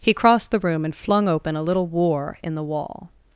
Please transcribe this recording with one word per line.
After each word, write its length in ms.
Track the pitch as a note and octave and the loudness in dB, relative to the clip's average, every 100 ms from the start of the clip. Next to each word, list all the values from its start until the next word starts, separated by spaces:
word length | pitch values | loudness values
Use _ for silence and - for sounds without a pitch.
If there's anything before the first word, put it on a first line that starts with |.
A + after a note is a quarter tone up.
He 120 | - | 2
crossed 340 | G#3 A#3 A#3 - | 4 4 4 2
the 100 | G#3+ | 0
room 240 | F3+ D#3+ | 0 0
and 120 | D#3 | -2
flung 340 | - - G#3 G3+ | -6 0 2 2
open 260 | D#3+ D#3+ | 0 -2
a 60 | D#3 | -4
little 260 | D#3+ F#3 F3+ | 0 0 0
war 520 | E3 F3 D3 C#3+ - | 0 0 0 -4 -10
in 140 | E3 | -8
the 80 | D#3 | -6
wall. 480 | D3+ D3+ - - E3+ - _ | -4 -6 -6 -12 -16 -20 _